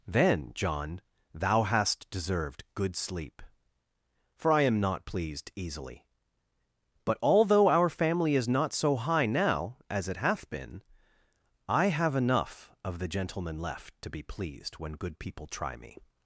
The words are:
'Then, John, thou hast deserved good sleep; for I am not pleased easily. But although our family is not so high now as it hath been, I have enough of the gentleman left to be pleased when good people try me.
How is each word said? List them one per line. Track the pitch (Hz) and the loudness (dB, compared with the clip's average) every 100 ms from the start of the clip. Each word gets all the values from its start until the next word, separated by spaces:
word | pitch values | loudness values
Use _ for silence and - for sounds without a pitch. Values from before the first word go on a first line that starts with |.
| - | 0
'Then, | 98 180 92 60 | 4 4 2 -2
John, | - 92 76 76 90 _ _ _ | -4 -2 -2 -6 -10 _ _ _
thou | 80 92 110 | -4 2 2
hast | 101 113 101 - - | 4 2 0 -4 -6
deserved | 95 82 90 73 - - | -6 -2 -2 -2 -8 -12
good | - 98 | -4 -2
sleep; | 90 - 90 76 - - _ _ _ _ _ _ _ _ | -2 -6 -6 -8 -12 -20 _ _ _ _ _ _ _ _
for | _ 160 | _ 2
I | 151 | 4
am | 135 107 | 4 4
not | 98 95 | 2 0
pleased | - 95 82 71 - | -4 -4 -4 -6 -10
easily. | - 87 76 65 60 _ _ _ _ _ _ _ _ _ _ | -8 -8 -8 -12 -14 _ _ _ _ _ _ _ _ _ _
But | - 110 | -2 0
although | 131 196 208 208 202 | 4 6 6 6 8
our | 160 175 | 6 4
family | - 160 170 165 | 2 0 2 2
is | 139 117 | 2 2
not | 131 151 | 0 0
so | - 151 | 0 0
high | 131 123 165 | 0 0 2
now | 117 131 190 78 90 - _ | 2 2 0 0 -4 -10 _
as | 101 92 | -4 -4
it | 87 | -2
hath | 135 208 - | -2 -2 -6
been, | 71 - 92 _ - _ _ _ _ _ _ - | -12 -10 -14 _ -20 _ _ _ _ _ _ -2
I | 120 196 | 0 2
have | 151 165 | 2 0
enough | 135 123 123 73 - - _ | 2 2 2 0 -10 -20 _
of | 95 87 | -8 -4
the | 87 | -4
gentleman | 95 92 101 85 78 | -2 -4 -6 -6 -6
left | 82 - - _ | -6 -8 -14 _
to | 78 | -12
be | 76 | -10
pleased | - - 92 67 - | -10 -8 -8 -8 -14
when | - 80 | -10 -10
good | 76 90 80 | -6 -8 -8
people | 95 - 78 | -12 -12 -12
try | - 71 | -8 -8
me. | 58 58 - _ _ | -8 -16 -20 _ _